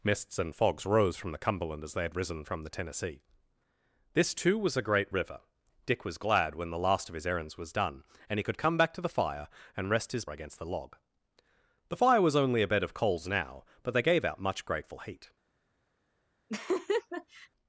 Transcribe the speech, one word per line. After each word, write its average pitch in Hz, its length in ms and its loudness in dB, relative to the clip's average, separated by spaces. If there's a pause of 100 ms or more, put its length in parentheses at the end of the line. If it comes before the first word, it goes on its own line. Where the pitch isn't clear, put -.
Mists - 360 0
and 85 160 -4
fogs - 300 0
rose 98 300 4
from 90 160 -8
the 76 60 -10
Cumberland 82 460 -2
as 76 100 -12
they 92 80 -2
had 82 140 -4
risen 82 280 -4
from 80 200 -6
the 76 60 -10
Tennessee. 85 520 -8 (920)
This, 165 200 2
too, 190 240 2
was 196 180 0
a 131 60 2
great 104 300 2
river. 87 300 -2 (440)
Dick - 180 0
was 87 140 -4
glad 90 380 2
when 85 160 -4
the 85 80 -4
last 95 280 2
of 85 80 -12
his 80 120 -4
errands 82 300 -2
was 82 160 -10
done, 82 300 -2 (260)
and 107 100 -2
he 101 40 -4
could - 140 -4
come 165 200 0
back 160 180 4
to 180 60 -2
the 175 80 4
fire, 73 380 -2 (300)
and 98 120 -2
rest 113 220 0
his 113 180 -4
against 76 280 -12
the - 80 -10
log. 82 300 -8 (920)
The 170 80 -8
fire 240 260 6
was 151 140 4
only 127 260 4
a 101 60 4
bed 101 140 2
of 87 120 -6
coals 90 340 0
now, 73 360 -2 (200)
but 123 100 -4
they 120 80 4
gave 160 220 4
out 78 160 -4
much 95 260 -2
grateful 78 340 -6
heat. - 300 -14 (2500)